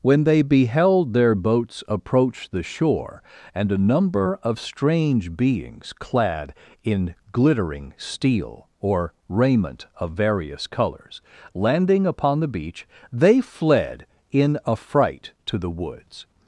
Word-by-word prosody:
When 140 +4 +5
they 155 0 +5
beheld 155 +7 +4
their 120 -2 +5
boats 110 +4 -1
approach 130 +4 0
the - - -5
shore, - - -2 0.3
and 100 +2 -2
a 100 - +1
number 100 - +2
of 115 0 -3
strange 140 - -1
beings 125 - -2
clad - - -3 0.3
in 95 -5 -2 0.2
glittering 90 - 0
steel, 125 -8 -3
or 90 -4 -2 0.2
raiment 105 - +1
of 85 -2 -6
various 90 -6 -2
colors, - - -5 0.3
landing 185 - +2
upon 145 -3 0
the 160 -1 -1
beach, 85 - -9 0.2
they 190 - +6
fled 160 - 0 0.2
in 145 +1 +3
affright 115 -2 0
to - - -3
the 90 -1 -5
woods. 85 +1 -11
120 Hz, 125 wpm, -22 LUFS, 95-145 Hz, 0.3 s, they